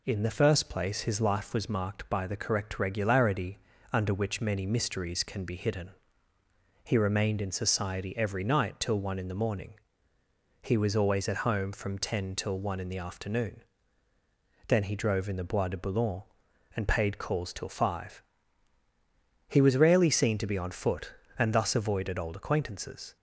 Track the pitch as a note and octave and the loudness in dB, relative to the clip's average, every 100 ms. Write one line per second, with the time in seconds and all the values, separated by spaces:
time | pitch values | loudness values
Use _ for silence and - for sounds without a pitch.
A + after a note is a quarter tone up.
0 | - G#2 G#2+ - D3 D3 - F#2 F2+ G#2 | -2 0 0 4 4 6 0 -4 -4 -2
1 | - G2+ G#2+ G2+ - A#2 G2+ G2 F#2 - | -4 0 2 0 -2 -4 -2 -4 -4 -8
2 | - G2+ F#2 G2+ - G#2+ G#2 - G2 G#2 | -4 -4 -2 -6 -2 -2 -2 -4 -2 0
3 | G2+ C3 A2+ F#2 F2+ G2 _ _ - A#2+ | 2 4 4 0 -4 -8 _ _ -2 0
4 | G#2 F#2+ G2 - A2 G2 F#2+ A#2 - F#2+ | 0 0 -2 -2 -2 -2 0 -2 -2 -4
5 | F2 F2 - G2+ F2 F2+ A#2 F#2+ F2 - | -4 -4 -4 -6 -8 -4 -4 -4 -12 -18
6 | _ _ _ _ _ _ _ _ - A#2+ | _ _ _ _ _ _ _ _ 0 2
7 | G#2 G#2 G#2+ G#2 G2 - G#2+ - G2 F#2+ | 4 4 2 0 -4 -2 -2 -2 -2 -4
8 | F#2+ A2+ G#2+ F#2+ G2+ D3 G2+ - - G#2 | -6 -2 -2 -2 0 0 0 -4 -2 0
9 | G2 F#2+ F#2 F#2 A2+ G2+ - - _ _ | 0 -4 -4 -2 -2 -2 -10 -18 _ _
10 | _ _ _ _ _ _ - A#2 G#2 G#2+ | _ _ _ _ _ _ 0 2 2 2
11 | G2+ G2 G2 G2 B2 G2+ G2 - G2 G2 | 2 2 0 -2 0 0 -2 -6 -8 -6
12 | - G#2+ F#2+ F#2+ - F#2+ G2+ F#2+ F2+ F#2 | -2 -2 -2 -4 -4 -2 -2 -4 -4 -6
13 | F2 - G2+ A#2 G#2 D2 _ _ _ _ | -8 -8 -4 -2 -2 -8 _ _ _ _
14 | _ _ _ _ _ _ - A#2 F#2+ G#2 | _ _ _ _ _ _ 2 2 2 -2
15 | A2 F#2+ G2 F#2 F2 G#2 F#2 F2+ G2 G2 | 0 0 0 -4 -2 0 0 -2 -2 0
16 | A#2 F#2 - _ _ _ _ - G2 - | 0 -2 -12 _ _ _ _ -4 0 2
17 | G#2 G2 - F#2 F2 - F#2+ - A2 E2+ | 2 -2 -4 -4 -4 -8 -10 0 0 0
18 | - - _ _ _ _ _ _ _ _ | -10 -18 _ _ _ _ _ _ _ _
19 | _ _ _ _ _ C#3+ C3+ C3 D#3 F3+ | _ _ _ _ _ 6 6 8 6 8
20 | F3 - B2 G#2+ G#2+ G2 F2+ - B2 F2 | 6 4 2 2 -2 -2 -4 -2 -2 -2
21 | - - _ - A2+ A2 G#2+ B2 G#2+ G2+ | -8 -16 _ -2 2 2 2 0 0 0
22 | F#2 F#2 E2 E2+ - D3+ - G2+ - - | -2 -4 -4 -8 0 0 0 -8 -10 -12
23 | - _ | -16 _